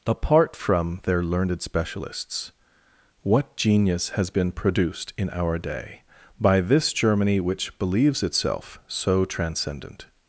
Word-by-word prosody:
Apart 155 +8 +4
from 85 +1 -1
their 90 -1 +1
learned 90 +1 -1
specialists, 80 0 -5 0.7
what 115 +8 +1
genius 100 -5 +2
has 95 -2 -2
been 95 -2 0
produced - - -1
in 95 - -1
our 85 -2 -2
day 85 - -9 0.4
by 95 -1 +5
this 145 - +3
Germany 100 -3 +3
which 90 0 -3
believes 115 +9 +2
itself 80 -8 -2
so 95 0 +1
transcendent? 80 -6 -5
95 Hz, 120 wpm, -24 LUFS, 85-105 Hz, 0.7 s, by